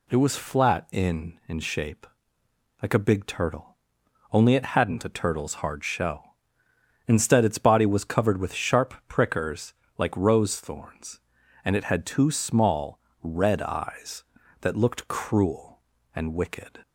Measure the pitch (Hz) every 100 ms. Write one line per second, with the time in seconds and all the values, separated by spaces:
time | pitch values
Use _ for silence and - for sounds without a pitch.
0 | _ 120 139 - - 131 127 87 - 98
1 | 90 82 85 - - 82 78 - 73 76
2 | - _ _ _ _ _ _ _ 107 113
3 | 104 104 - - 85 78 - _ _ _
4 | _ _ _ 104 117 131 - - 110 82
5 | - - 87 78 76 - 78 73 - -
6 | 87 73 - _ _ _ _ _ _ _
7 | - 110 - 131 110 - 117 110 107 101
8 | - - 110 92 92 - - 127 131 -
9 | _ - 117 - 80 76 - _ _ -
10 | 85 - 98 110 104 - - 76 76 _
11 | - - _ _ _ _ - 98 - 90
12 | - - 143 - - 113 107 76 71 -
13 | _ _ 82 82 101 98 - 82 - -
14 | - - _ _ _ _ 92 107 120 -
15 | - - - 107 92 71 - _ _ _
16 | _ - 80 82 87 - - - _